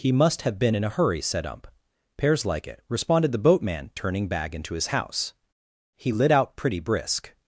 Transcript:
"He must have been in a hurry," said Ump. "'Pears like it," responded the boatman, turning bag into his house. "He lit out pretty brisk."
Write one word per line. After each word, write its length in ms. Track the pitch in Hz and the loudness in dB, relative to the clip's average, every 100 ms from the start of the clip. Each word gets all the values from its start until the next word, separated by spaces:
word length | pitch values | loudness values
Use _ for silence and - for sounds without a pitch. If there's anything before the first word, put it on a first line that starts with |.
"He 100 | 131 | 2
must 300 | 127 160 - | 4 4 2
have 160 | 127 98 | -4 0
been 160 | 120 | 0
in 100 | 107 | 2
a 60 | 104 | -2
hurry," 320 | 139 151 80 | 0 0 0
said 240 | - 85 | -2 -4
Ump. 220 | 78 52 - _ _ _ _ - | -6 -10 -16 _ _ _ _ -2
"'Pears 260 | 143 156 | 0 0
like 240 | 101 78 65 | 0 -4 -6
it," 160 | 57 _ | -16 _
responded 420 | 117 - 165 156 | -6 2 2 2
the 140 | 117 | 2
boatman, 460 | 123 185 107 80 67 | 4 4 2 -6 -8
turning 340 | - 98 95 98 | -6 -4 -2 -2
bag 260 | 87 78 | -2 -4
into 200 | 80 78 | -8 -6
his 200 | 82 - | -6 -2
house. 380 | 131 - - - _ _ _ _ _ _ _ | -4 -4 -8 -8 _ _ _ _ _ _ _
"He 160 | 127 | -4
lit 180 | 107 143 | 2 4
out 240 | 143 127 | 4 2
pretty 240 | - 139 90 | -2 -2 -2
brisk." 540 | 85 101 - - - _ | -2 -2 -2 -6 -8 _